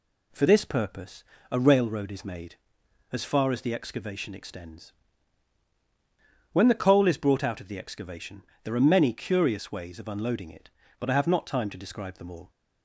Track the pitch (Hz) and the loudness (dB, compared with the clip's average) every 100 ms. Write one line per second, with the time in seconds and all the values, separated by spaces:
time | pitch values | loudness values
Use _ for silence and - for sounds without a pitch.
0 | _ _ _ - 143 208 - 131 104 - | _ _ _ 0 4 4 4 -4 -4 -8
1 | 92 - _ _ _ 123 127 135 117 107 | -14 -18 _ _ _ 2 6 6 4 -4
2 | 101 98 98 87 85 - _ _ _ _ | -8 -8 -10 -10 -12 -16 _ _ _ _
3 | _ 123 - 143 135 123 - 117 - 120 | _ -8 -2 0 0 -2 -4 -6 -8 -10
4 | 104 98 - 95 - 92 82 80 - _ | -8 -10 -12 -12 -14 -16 -16 -18 -20 _
5 | _ _ _ _ _ _ _ _ _ _ | _ _ _ _ _ _ _ _ _ _
6 | _ _ _ _ _ 165 247 226 190 196 | _ _ _ _ _ 4 4 4 4 6
7 | 196 147 143 135 127 110 95 98 - - | 4 2 2 2 0 -6 -10 -12 -10 -12
8 | 87 85 - 95 _ _ - 120 139 185 | -10 -10 -12 -16 _ _ -4 2 4 6
9 | 135 110 - 185 156 101 - 98 87 87 | 4 0 -2 2 2 0 -6 -10 -10 -12
10 | 107 101 117 120 82 82 - _ _ _ | -8 -6 -4 -4 -8 -16 -20 _ _ _
11 | 120 131 143 180 - 135 107 95 95 - | 0 0 2 0 0 -4 -4 -8 -12 -10
12 | 95 92 90 85 90 _ _ _ | -10 -10 -14 -14 -16 _ _ _